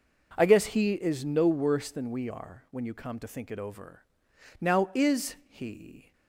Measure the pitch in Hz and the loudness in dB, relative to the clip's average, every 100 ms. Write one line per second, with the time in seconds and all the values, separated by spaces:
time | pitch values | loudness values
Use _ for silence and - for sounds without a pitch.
0 | _ _ _ - 175 208 - 220 208 196 | _ _ _ 2 8 8 6 0 0 0
1 | 175 143 143 147 170 151 143 147 - 147 | -2 -2 -2 2 2 4 0 0 -2 -8
2 | 120 123 120 104 - 90 _ 127 120 113 | -6 -6 -6 -8 -14 -18 _ -8 -8 -8
3 | 127 117 113 135 110 104 101 101 90 87 | -10 -10 -10 -12 -10 -8 -8 -10 -18 -20
4 | _ _ _ _ - - 175 214 - 254 | _ _ _ _ -20 -4 2 2 2 2
5 | 294 269 - - _ - 117 - 110 - | 2 2 -4 -12 _ -12 -10 -10 -18 -20
6 | _ _ | _ _